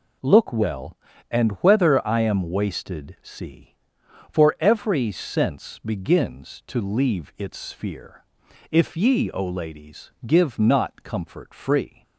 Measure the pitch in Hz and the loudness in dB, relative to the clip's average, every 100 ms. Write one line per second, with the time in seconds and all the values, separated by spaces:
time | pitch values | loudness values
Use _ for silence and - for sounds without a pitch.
0 | _ _ 131 151 - 113 95 69 76 - | _ _ 4 4 4 -2 -2 -2 -10 -16
1 | _ - _ 117 113 101 180 208 170 135 | _ -20 _ 0 0 4 4 6 4 2
2 | - 117 110 101 85 95 104 - - 82 | 2 0 2 0 0 0 -2 -4 -8 -8
3 | 73 - - - 82 67 - _ _ _ | -10 -18 -20 -12 -12 -12 -20 _ _ _
4 | _ - - - 151 - 180 226 226 160 | _ -20 -6 4 4 4 2 2 0 -2
5 | 117 - - 165 117 71 - - 107 104 | -2 -6 -6 -2 -2 -2 -16 -12 -6 -6
6 | 95 175 110 65 - - - 123 98 110 | 0 0 0 -6 -18 -20 -6 -4 -2 0
7 | 139 95 76 - 98 - - - 104 73 | 0 -2 -6 -10 -10 -10 -16 -8 -8 -8
8 | 58 - _ _ _ - - 160 - 160 | -16 -20 _ _ _ -20 -2 0 0 0
9 | 226 240 104 - 92 90 82 76 76 76 | 0 2 0 -2 -4 -4 -6 -10 -18 -20
10 | - _ 113 160 160 - 107 135 95 - | -20 _ 2 2 2 2 2 2 0 -8
11 | - 104 82 - - - - 143 80 _ | -8 -6 -6 -12 -16 -10 -2 -2 -2 _
12 | _ | _